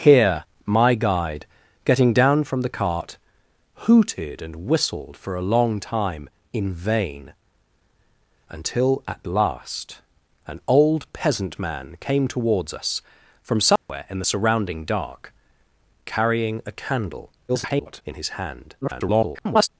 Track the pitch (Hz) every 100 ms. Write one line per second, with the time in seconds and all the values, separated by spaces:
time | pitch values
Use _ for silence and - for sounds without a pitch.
0 | 147 135 104 80 - _ - 107 123 120
1 | 110 90 82 76 - _ _ _ - 127
2 | 123 113 131 147 147 131 123 - 95 85
3 | - - _ _ _ _ _ - - 233
4 | - - 76 69 80 80 95 156 - 80
5 | 69 73 - 90 92 117 117 107 - 113
6 | 101 80 73 _ _ 107 98 87 92 113
7 | 87 71 67 - _ _ _ _ _ _
8 | _ _ _ _ _ 78 - 117 127 135
9 | - - - 95 101 64 - - - -
10 | _ _ _ _ - 78 - 135 151 156
11 | - - 160 123 95 - 87 73 67 82
12 | - 139 131 131 117 101 76 - - -
13 | _ _ _ _ - 110 107 - - 71
14 | - 95 92 101 110 113 92 82 78 107
15 | 65 65 - _ _ _ _ _ _ _
16 | - - 113 117 113 110 - - - 131
17 | 98 - - _ - 123 - 143 - -
18 | - 69 - - 87 62 - - 135 65
19 | 92 107 95 73 - 214 -